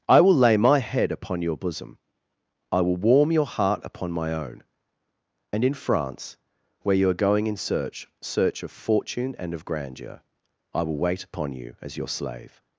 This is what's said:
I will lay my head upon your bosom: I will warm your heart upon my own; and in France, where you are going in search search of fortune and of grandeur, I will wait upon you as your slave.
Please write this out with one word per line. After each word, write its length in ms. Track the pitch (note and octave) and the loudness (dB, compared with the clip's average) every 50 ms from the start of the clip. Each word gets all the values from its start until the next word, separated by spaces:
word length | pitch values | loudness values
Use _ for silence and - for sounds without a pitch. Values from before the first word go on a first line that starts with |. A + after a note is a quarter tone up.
| _ | _
I 120 | - B2 C#3+ | 6 6 8
will 160 | F3 G3 F3+ | 8 8 6
lay 220 | C#3 B2 A#2 A2 | 6 6 6 6
my 220 | G#2 A2 B2+ D3 C#3+ | 6 6 6 4 4
head 320 | A#2 - - C3 G#2 D2 | 0 -2 0 0 0 0
upon 300 | D#2+ - - - F#2 F2 E2+ | -2 -6 -4 -6 -4 -2 0
your 120 | E2 D#2+ | -2 -2
bosom: 440 | C#2 - F2+ D#2+ - - A1+ - _ _ _ _ _ _ _ _ _ _ _ _ _ _ _ | -2 -4 -6 -6 -6 -12 -14 -18 _ _ _ _ _ _ _ _ _ _ _ _ _ _ _
I 100 | - F#2 | 0 0
will 160 | F2+ F2+ F2+ | 2 2 0
warm 340 | F2+ F#2+ A2+ B2+ C#3 D3 D#3 | 2 4 4 6 6 4 4
your 140 | E3 D#3+ D3 | 2 0 0
heart 360 | B2+ - - G2+ F#2+ G2+ - - | -2 -2 0 2 2 0 -2 -4
upon 280 | - - - F#2 F2 | -12 -8 -6 -6 -4
my 220 | E2+ E2+ D#2+ D#2+ D#2+ | -2 -2 -2 -2 -2
own; 300 | D#2+ D2+ B1+ A1+ - _ _ _ _ _ _ _ _ _ _ _ _ _ _ _ _ _ _ - | -4 -4 -8 -10 -14 _ _ _ _ _ _ _ _ _ _ _ _ _ _ _ _ _ _ -2
and 100 | G#2+ A#2 | 0 0
in 100 | C3 C#3+ | 0 0
France, 640 | - - - A2+ E2 C#2+ C2 B1 - - - - _ _ _ _ _ _ _ _ _ | -2 0 0 0 0 0 -4 -8 -12 -16 -18 -18 _ _ _ _ _ _ _ _ _
where 140 | _ G#2 G2 | _ 0 2
you 140 | F#2+ F#2+ F#2+ | 4 4 2
are 160 | F#2 F2 G#2 | 2 2 2
going 200 | G2 G#2 G#2+ G#2+ | 2 2 2 0
in 100 | A2 G#2+ | -2 -4
search 500 | G#2 - - G2 D#2 C#2 C2 - - - _ _ _ | -6 -4 -4 -2 -2 -2 -6 -8 -12 -18 _ _ _
search 440 | - - - A2 F#2+ F2+ - - F2 | -14 -6 -2 0 0 0 0 -4 -12
of 80 | D#2+ | -12
fortune 640 | - - - - A2 G#2+ - - - A#2+ B2 C3+ - | -14 -10 -2 0 0 0 0 -2 -6 -6 -6 -6 -6
and 160 | - F2+ E2+ E2+ | -8 -6 -6 -6
of 120 | D#2+ - | -8 -6
grandeur, 560 | - D#2+ D2+ C#2+ C2+ C2 - B1+ G#1+ G1+ - _ _ _ _ _ _ _ _ _ _ - | -6 -6 -6 -6 -8 -10 -12 -12 -14 -14 -16 _ _ _ _ _ _ _ _ _ _ -4
I 100 | E2 E2+ | -4 -2
will 140 | D#2+ D#2 | -2 -2
wait 260 | C#2+ E2 F2 F#2 F#2 - | -2 -2 -2 -2 -4 -8
upon 300 | _ - - D2+ C#2+ | _ -6 -6 -6 -6
you 240 | C2+ B1+ A#1+ A#1 - _ | -6 -8 -12 -12 -14 _
as 160 | - C#2+ - | -14 -10 -8
your 100 | D#2 - | -8 -8
slave. 540 | - - - C#2+ C2 A#1+ A#1+ A1+ A1+ _ _ _ _ _ | -6 -6 -6 -6 -8 -8 -10 -14 -18 _ _ _ _ _